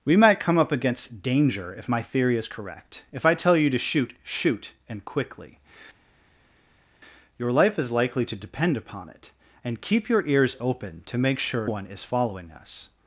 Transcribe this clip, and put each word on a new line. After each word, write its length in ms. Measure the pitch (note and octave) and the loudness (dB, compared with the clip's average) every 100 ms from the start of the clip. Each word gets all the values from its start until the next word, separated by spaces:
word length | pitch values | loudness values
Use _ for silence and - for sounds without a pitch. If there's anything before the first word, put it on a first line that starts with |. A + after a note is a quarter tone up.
"We 140 | - F#3 | 4 6
might 220 | A3 G3+ | 8 6
come 180 | - E3+ | 2 2
up 140 | D#3+ | 2
against 500 | C#3 B2+ A#2+ - A2+ | 2 0 -2 -6 -6
danger 540 | B2+ C3 D3 G2+ F2+ | 0 4 2 0 -8
if 140 | F#2 A2+ | -10 -4
my 140 | A#2 | -4
theory 360 | A2+ C#3 B2+ A#2 | 0 0 2 0
is 100 | A2 | -2
correct. 560 | - G2 D#2 _ - _ | -10 -12 -14 _ -18 _
If 140 | C#3 D#3 | 0 2
I 80 | |
tell 200 | E3 F3 | 4 4
you 140 | E3+ D3 | 4 4
to 100 | B2+ | 2
shoot 360 | - D#3 A#2+ - | 0 0 -2 -6
shoot, 500 | - - E3+ G#2+ - _ - | -12 -2 0 -2 -6 _ -14
and 160 | G#2+ | -12
quickly. 540 | - D3 A#2+ - D#2 _ _ - - _ _ _ _ _ _ _ _ _ _ _ - - _ _ | -6 -6 -6 -12 -18 _ _ -20 -20 _ _ _ _ _ _ _ _ _ _ _ -20 -20 _ _
Your 140 | A#2+ | 0
life 300 | B2+ G3+ G#3 | 4 4 2
is 100 | B2 | -2
likely 340 | A#2 B2 B2+ A#2+ | 0 0 0 -4
to 100 | G2 | -6
depend 400 | F#2+ - F3 B2 | -10 -2 0 0
upon 340 | - G2+ F2 | -6 -14 -14
it. 220 | - - _ _ _ | -18 -20 _ _ _
And 180 | A#2+ A#2 | -8 -8
keep 260 | - A3+ A3 | 0 -2 2
your 160 | A3+ | 0
ears 320 | D3+ C#3 C3 - | 4 4 4 2
open 420 | B2+ B2 G2 D#2+ - | -4 -4 -8 -14 -6
to 120 | A#2+ | -2
make 220 | C3 C3+ | 0 0
sure 280 | - A#2+ | -4 -4
one 220 | A2 G#2 G2 | -4 -6 -8
is 160 | G2 | -14
following 480 | - B2 A#2+ F#2+ E2+ | -4 -2 -2 -4 -14
us." 380 | D2 - - - _ | -18 -14 -12 -14 _